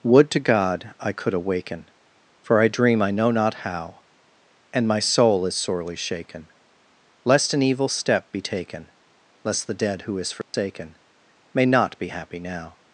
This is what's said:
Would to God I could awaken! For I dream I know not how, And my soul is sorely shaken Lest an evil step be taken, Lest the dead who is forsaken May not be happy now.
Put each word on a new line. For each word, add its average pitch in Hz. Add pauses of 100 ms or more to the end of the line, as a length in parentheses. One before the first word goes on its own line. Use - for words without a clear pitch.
Would 131
to 165
God 101
I 107
could 101
awaken! 90 (480)
For 113
I 110
dream 117
I 101
know 107
not 110
how, 87 (720)
And 120
my 107
soul 107
is 90
sorely 87
shaken 85 (720)
Lest 135
an 147
evil 131
step -
be 98
taken, 87 (520)
Lest -
the 107
dead 98
who 101
is 90
forsaken 92 (560)
May 127
not 123
be 92
happy 87
now. 87 (160)